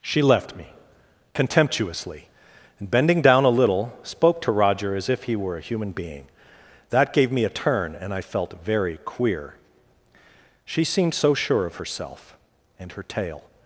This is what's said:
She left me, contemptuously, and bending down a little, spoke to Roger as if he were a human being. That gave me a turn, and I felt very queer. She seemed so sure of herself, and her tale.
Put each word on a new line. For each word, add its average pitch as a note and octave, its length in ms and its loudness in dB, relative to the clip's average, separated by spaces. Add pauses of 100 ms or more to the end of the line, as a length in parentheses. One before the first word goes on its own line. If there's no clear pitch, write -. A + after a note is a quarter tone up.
She - 220 0
left B2+ 320 4
me, E2+ 100 -14 (680)
contemptuously, G#2+ 960 0 (500)
and G2+ 100 -10
bending D#3 320 4
down C3+ 220 4
a C3+ 60 4
little, A#2+ 520 0
spoke E3+ 400 0
to - 100 -2
Roger G2+ 440 0
as G2 140 -4
if B2+ 140 -2
he A#2+ 120 -2
were F#2+ 220 -4
a D#2+ 40 -10
human A2 300 -6
being. D#2 340 -10 (640)
That C3+ 240 2
gave C3 180 4
me B2+ 120 2
a G2+ 60 2
turn, F#2+ 500 -2
and F#2+ 140 -6
I F#2+ 80 -4
felt F2+ 420 -6
very F#2+ 400 0
queer. E2 520 -4 (1080)
She - 220 0
seemed E3+ 280 2
so D3 200 2
sure A#2+ 320 0
of E2+ 120 -10
herself, - 640 -12 (420)
and F#2 140 -14
her G2 100 -10
tale. E2 440 -6 (180)